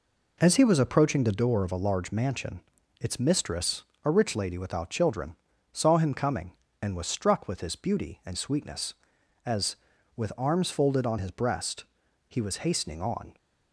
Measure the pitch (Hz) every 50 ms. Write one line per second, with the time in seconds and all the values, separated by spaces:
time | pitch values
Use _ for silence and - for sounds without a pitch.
0 | _ _ _ _ _ _ _ _ 156 180 - - 269 226 185 139 120 - - 160
1 | 156 151 - 143 123 110 101 104 120 123 120 101 95 90 92 90 95 101 98 92
2 | 87 - 98 107 123 139 123 - - - - 87 _ _ _ _ _ _ _ _
3 | - 117 - - 123 151 185 - - - 85 85 - - - - - _ _ _
4 | _ 147 160 208 214 - - 107 101 90 87 90 92 - - 87 82 - - -
5 | 175 160 117 87 71 78 85 _ _ _ _ _ _ _ _ - - 156 165 165
6 | 160 151 131 - - 139 139 92 85 90 - _ _ _ _ _ - 104 92 87
7 | 82 - - - - 202 202 - - - 95 - 90 87 - - - 180 208 180
8 | 95 - - _ _ 87 90 - - - 139 147 - - 71 - - - - _
9 | _ _ _ _ _ _ _ _ _ 123 117 104 92 - - _ _ _ _ _
10 | _ _ _ - 113 98 - - 127 143 160 185 175 - - - 143 139 135 135
11 | 123 120 113 104 95 92 - - 117 123 107 - - - - - - _ _ _
12 | _ _ _ _ _ _ - 131 107 98 - - - 165 180 - - - 76 80
13 | 90 117 110 - - - - _ _ _ _ _ _ _